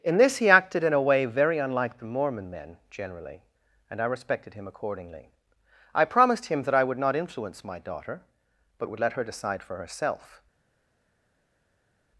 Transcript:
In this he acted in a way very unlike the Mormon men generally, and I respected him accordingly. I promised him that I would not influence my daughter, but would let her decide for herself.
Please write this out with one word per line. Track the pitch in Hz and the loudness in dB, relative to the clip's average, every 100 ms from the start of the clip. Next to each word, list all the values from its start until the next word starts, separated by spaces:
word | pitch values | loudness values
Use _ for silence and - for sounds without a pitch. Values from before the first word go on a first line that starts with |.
In | 170 180 | 2 6
this | 262 262 | 6 6
he | 220 | 8
acted | 185 185 175 | 8 6 0
in | 160 | 2
a | 147 | 2
way | 139 135 | 4 4
very | 131 120 151 160 | 2 2 2 2
unlike | 135 123 120 - | -2 -2 -4 -6
the | |
Mormon | 113 127 143 113 92 | -8 -4 -4 -4 -10
men | 87 76 85 _ | -12 -14 -20 _
generally, | - 95 87 76 73 _ _ _ _ _ | -12 -12 -12 -14 -16 _ _ _ _ _
and | 107 | -6
I | |
respected | 117 127 - 120 - | -4 -4 -4 -6 -6
him | 107 98 | -16 -16
accordingly. | - 107 98 87 78 - _ _ _ _ _ _ | -10 -8 -8 -12 -18 -20 _ _ _ _ _ _
I | - | 0
promised | 156 247 254 233 | 2 6 4 4
him | - 151 | -2 -4
that | 135 | 2
I | 131 | 2
would | 131 127 | 2 0
not | 135 | -2
influence | 139 170 - 104 - | -2 -6 -8 -10 -10
my | 104 90 | -14 -12
daughter, | 95 85 - 165 _ _ _ _ _ _ | -10 -10 -10 -14 _ _ _ _ _ _
but | 117 | -10
would | 104 | -2
let | 117 | -2
her | 135 | -2
decide | 110 - 107 95 | -8 -6 -6 -8
for | - 92 | -8 -12
herself. | 85 - 147 90 - - _ _ _ _ _ _ _ _ _ _ _ _ _ _ _ _ _ | -12 -6 -6 -6 -14 -20 _ _ _ _ _ _ _ _ _ _ _ _ _ _ _ _ _